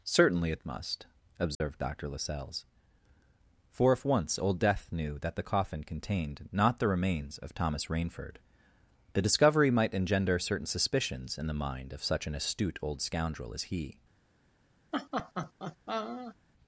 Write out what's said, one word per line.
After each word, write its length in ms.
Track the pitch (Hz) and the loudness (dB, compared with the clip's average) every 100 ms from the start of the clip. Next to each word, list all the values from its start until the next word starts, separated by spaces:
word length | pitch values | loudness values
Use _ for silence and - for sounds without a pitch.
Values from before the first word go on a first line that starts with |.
"Certainly 460 | - - 165 90 82 | 2 6 6 6 0
it 160 | 80 | -2
must;" 400 | - 62 - - - _ _ - | -6 -8 -8 -10 -12 _ _ -4
observed 380 | 87 71 76 - | -4 -2 -4 -2
Doctor 320 | 67 73 73 | -6 -4 -8
Lascelles. 560 | 69 - 73 65 - - _ _ _ _ - _ _ _ _ _ | -6 -6 -6 -8 -12 -14 _ _ _ _ -20 _ _ _ _ _
"For 240 | - 127 | 2 4
if 100 | 127 | 4
once 360 | 139 127 80 - | 2 0 0 0
Old 200 | 98 90 | 0 2
Death 320 | 104 101 - | 2 2 -4
knew 280 | 82 76 73 | -4 -4 -4
that 160 | 82 | -6
the 80 | - | -6
coffin 400 | - 101 95 78 | -2 -2 -2 -6
contained 680 | 76 78 - 98 76 71 - | -8 -8 -2 -2 -2 -8 -6
not 280 | 95 110 123 | 2 2 2
the 80 | 113 | 0
remains 500 | 90 95 82 71 - | 2 2 0 -4 -10
of 160 | - | -12
Thomas 320 | - 82 76 | -2 -2 -2
Rainford, 520 | - 80 85 - - - _ _ _ _ _ _ _ | -2 -2 -2 -4 -12 -14 _ _ _ _ _ _ _
the 80 | - | 2
discovery 480 | 98 - 151 151 139 | 2 6 6 8 6
might 240 | 120 113 | 6 4
engender 460 | 98 87 98 95 90 | 2 2 4 4 2
certain 260 | - 98 | 2 -2
suspicions 720 | - 90 - 135 - 64 64 - | -2 -2 0 0 0 -6 -8 -4
in 80 | |
the 80 | 78 | -2
mind 400 | 73 71 65 67 | 0 -2 -4 -8
of 100 | 71 | -8
such 220 | - 78 | -2 0
an 80 | - | 0
astute 460 | 73 - - 98 - | -2 -4 -2 -2 -2
old 180 | 76 71 | -4 -4
scoundrel 540 | - 85 82 76 58 | -4 -2 -2 -2 -8
as 160 | 53 - | -8 -4
he." 300 | 90 69 - _ _ _ _ _ _ _ _ _ 285 - 254 - 185 - _ 190 - - 220 220 247 247 - _ _ | -4 -6 -10 _ _ _ _ _ _ _ _ _ -8 -4 -6 -6 -8 -10 _ -12 -12 -8 -6 -6 -10 -12 -18 _ _